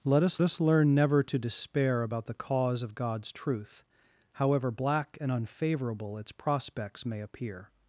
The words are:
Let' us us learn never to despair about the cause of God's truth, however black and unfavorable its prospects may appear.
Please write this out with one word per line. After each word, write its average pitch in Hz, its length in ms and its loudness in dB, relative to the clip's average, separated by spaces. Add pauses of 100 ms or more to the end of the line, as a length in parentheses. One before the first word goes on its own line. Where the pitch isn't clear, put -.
Let' 143 200 6
us 180 180 0
us 175 180 0
learn 156 340 6
never 143 280 4
to 135 160 -2
despair 123 640 -2
about 117 240 -4
the 147 80 -8
cause 127 480 -2
of 107 120 -8
God's 113 380 -4
truth, - 520 -6 (480)
however 139 380 0
black 135 480 -2
and 135 140 -2
unfavorable 117 880 -4
its 107 120 -12
prospects - 760 -6
may 110 160 -6
appear. 104 480 -12 (200)